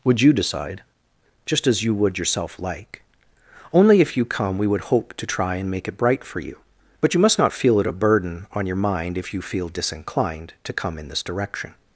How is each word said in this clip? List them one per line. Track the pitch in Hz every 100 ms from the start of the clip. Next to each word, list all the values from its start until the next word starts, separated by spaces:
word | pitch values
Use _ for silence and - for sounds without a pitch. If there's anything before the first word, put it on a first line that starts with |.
Would | 127 117
you | 135
decide | 156 - - 73 95 _ _ _ _ _ _
just | - 147 135
as | 107
you | 113
would | 104 101 92
yourself | 85 110 82 -
like, | 90 80 - - _ _ _ _ _ - -
only | 170 208 208
if | 147 -
you |
come | 120 - 101 95
we | 104
would | 101
hope | - 123 - -
to |
try | 110 - 92
and | 92 95
make | 92 -
it | 98
bright | 120 131
for | - 90
you; | - - _ _ _ _
but | 156
you | 175
must | 214 -
not | 135
feel | - 127 107
it | 95
a |
burden | 90 107 107 90 85 95
on | 104
your | 95
mind | 95 101 90 87 90
if | -
you | 98
feel | - 98 85
disinclined | 87 - 80 - - 98 80 80 -
to | -
come | - 98 80
in | 73
this | -
direction." | - 90 101 - - _ _